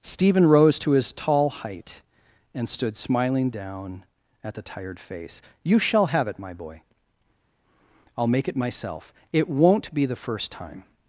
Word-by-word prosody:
Stephen 190 -2 +3
rose 155 0 +6
to 150 - -1
his 135 -3 +1
tall 145 -1 +1
height 95 -9 -13 0.5
and 115 - -5
stood 110 -4 -4
smiling 130 +3 -1
down 95 -4 -12 0.4
at - - -10
the - - -12
tired 95 -1 -12
face. 85 0 -12 0.2
"You 205 +8 +4
shall 210 -2 +3
have 160 -8 0
it, - - -9
my 95 -2 -12
boy. 80 -1 -15 1.3
I'll 120 0 -2
make 130 +3 0
it - - -5
myself. 125 -1 -6 0.2
It 160 +1 +1
won't 170 +6 +3
be 145 -2 +1
the 125 -2 -6
first 110 -4 -6
time. - - -15
130 Hz, 160 wpm, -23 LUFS, 100-155 Hz, 1.3 s, rose